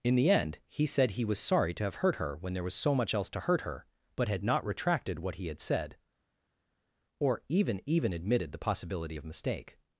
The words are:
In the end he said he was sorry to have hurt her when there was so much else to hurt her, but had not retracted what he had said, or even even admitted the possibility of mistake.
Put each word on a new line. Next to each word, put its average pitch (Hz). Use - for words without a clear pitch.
In 123
the 131
end 82
he 147
said 127
he 110
was 107
sorry 101
to -
have 98
hurt 185
her 73
when 90
there 92
was 90
so 143
much 120
else 98
to -
hurt 175
her, 69
but 120
had 98
not 120
retracted 101
what 85
he 92
had 78
said, 80
or 135
even 143
even 135
admitted 87
the 82
possibility 85
of 73
mistake. 80